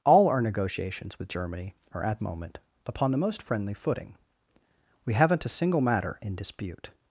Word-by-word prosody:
All 200 0 +10
our 130 -6 +3
negotiations 100 -3 -3
with - - -8
Germany 90 +2 -7 0.2
are - - -6
at 110 0 -2
moment 85 -1 -8 0.3
upon 135 -1 0
the 135 - +2
most 205 +6 -1
friendly 100 -4 -3
footing. - - -4 0.9
We 115 - -1
haven't 160 +6 +5
a - - -3
single 170 -2 +3
matter 115 -8 +1
in 100 -4 -6
dispute. 95 -2 -8
110 Hz, 170 wpm, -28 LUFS, 95-135 Hz, 0.9 s, All